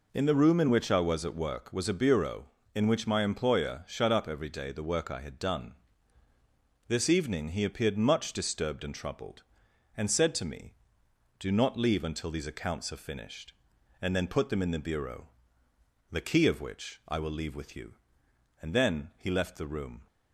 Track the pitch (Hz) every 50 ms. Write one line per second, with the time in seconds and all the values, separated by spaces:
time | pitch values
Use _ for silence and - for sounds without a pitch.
0 | _ _ _ 123 139 147 151 139 147 160 170 170 160 139 120 113 - - 107 92
1 | 87 85 82 78 82 80 - 80 80 76 64 58 - - - 95 85 107 98 87
2 | 127 135 131 104 85 65 55 52 69 - _ _ _ _ _ 107 104 110 113 113
3 | - 110 107 107 104 101 98 - 120 127 120 95 76 64 62 76 87 - - -
4 | 117 113 113 104 - 85 78 71 80 76 73 76 69 69 67 78 78 78 85 82
5 | - - 71 64 69 69 65 - - 95 90 71 60 57 - _ _ _ _ _
6 | _ _ _ _ _ _ _ _ _ _ _ _ _ _ _ _ _ - 117 120
7 | - - 170 185 165 127 98 78 76 78 85 104 104 95 - - 117 107 98 107
8 | 110 127 160 151 - - - 101 - - - - 82 76 73 67 73 73 69 -
9 | - 73 69 - 57 50 50 - _ _ _ _ _ _ _ _ _ _ _ -
10 | 107 104 - - 160 165 156 - - 78 65 - - - _ _ _ _ _ _
11 | _ _ _ _ _ _ _ _ - 95 98 107 127 131 - 120 120 120 107 87
12 | 76 80 76 - - 85 78 80 69 73 - - - 92 82 71 - - - -
13 | - - 73 64 53 - - - - - _ _ _ _ _ _ _ _ _ _
14 | - 90 92 92 90 87 - 139 135 - 110 98 92 87 85 78 69 80 78 76
15 | 67 64 60 - 82 - _ _ _ _ _ _ _ _ _ _ _ _ _ _
16 | _ _ 87 82 - - - 160 165 113 78 - 73 60 - - - - - -
17 | _ - 78 80 78 78 78 76 80 76 65 71 69 - - - 57 57 - _
18 | _ _ _ _ _ _ _ _ _ _ _ _ - 80 87 123 131 110 82 76
19 | 71 85 _ _ - 95 92 92 87 - - - 82 73 76 76 69 64 60 58
20 | 62 _ _ _ _ _